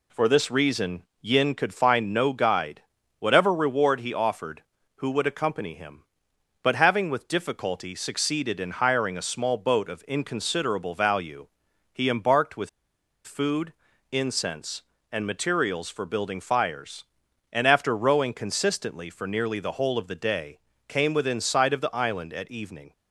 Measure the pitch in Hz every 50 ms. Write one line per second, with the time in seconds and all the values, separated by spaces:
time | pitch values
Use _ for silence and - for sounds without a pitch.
0 | _ _ _ - 117 113 135 147 - - 123 131 143 139 123 - 101 90 90 87
1 | _ _ _ _ - 104 123 135 139 147 135 - 135 107 95 - 127 123 123 120
2 | 110 101 101 113 127 143 135 120 123 113 104 90 80 76 76 - _ _ _ _
3 | _ _ _ _ 110 107 123 165 185 202 185 160 156 143 123 139 147 139 135 127
4 | 117 123 - 98 113 110 104 - - 80 78 - _ _ _ _ _ _ _ _
5 | 135 135 131 143 139 143 - - 156 156 156 - 107 85 78 78 82 73 71 73
6 | _ _ _ _ _ _ _ _ _ _ _ _ - - 120 120 160 175 185 208
7 | 196 165 135 117 _ _ 160 170 - - 120 - - 95 90 - - 92 92 -
8 | - - 117 - - - 151 151 135 120 101 90 92 90 87 - 127 127 127 123
9 | 110 98 90 87 - - - 120 120 127 123 110 92 127 127 113 98 - 87 -
10 | - - 135 147 139 - 127 110 - - - 170 156 127 104 95 90 90 85 95
11 | 104 104 101 98 87 78 73 69 71 _ _ _ _ _ _ _ _ _ _ -
12 | 131 131 120 113 95 123 135 143 156 - - - - - _ _ _ _ _ _
13 | _ _ _ _ _ - - - 143 147 147 151 165 165 _ _ _ _ _ _
14 | _ _ - 135 135 131 117 - - 90 80 78 - - - - _ _ _ _
15 | _ _ - 110 107 101 101 - - 175 180 175 139 101 90 82 87 - - -
16 | 101 82 110 104 104 92 95 92 - - 123 123 113 90 76 71 69 - - -
17 | - _ _ _ _ _ _ _ _ _ - 117 123 135 143 139 - 143 117 104
18 | 110 131 143 147 135 123 113 - 113 101 - - - 202 196 - - 110 - 82
19 | 87 85 - - 98 95 101 110 117 110 110 104 90 92 80 - 135 135 127 117
20 | 98 90 95 82 - 110 104 87 78 73 - _ _ _ _ _ _ - - 139
21 | 147 156 156 151 135 135 123 113 - - - 135 131 135 139 135 139 - - 120
22 | 123 117 104 92 82 82 80 85 95 - 123 113 107 90 90 76 71 71 _ _
23 | _ _